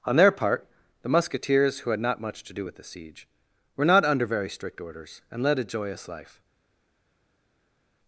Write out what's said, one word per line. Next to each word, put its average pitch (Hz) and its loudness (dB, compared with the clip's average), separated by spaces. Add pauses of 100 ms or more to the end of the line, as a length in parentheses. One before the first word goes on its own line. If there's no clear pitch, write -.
On 123 0
their 185 8
part 117 -2 (360)
the 117 -6
Musketeers, 139 2
who 120 -4
had 104 0
not 120 -2
much 110 -8
to - -18
do 95 -6
with 92 -8
the - -20
siege, - -16 (480)
were 143 0
not 180 6
under 139 2
very 101 -2
strict - -10
orders 80 -14
and 117 -6
led 143 2
a 123 -2
joyous 101 -6
life. 80 -14 (1700)